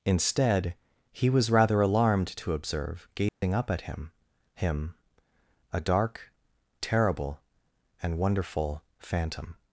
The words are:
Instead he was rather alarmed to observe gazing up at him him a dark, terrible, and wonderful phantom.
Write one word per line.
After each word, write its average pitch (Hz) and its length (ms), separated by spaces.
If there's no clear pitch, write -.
Instead 95 680
he - 160
was 127 220
rather 110 320
alarmed 101 560
to - 160
observe 78 640
gazing 98 400
up 120 160
at 87 120
him - 280
him 80 400
a 87 80
dark, 98 520
terrible, 76 600
and 82 160
wonderful 87 640
phantom. 82 600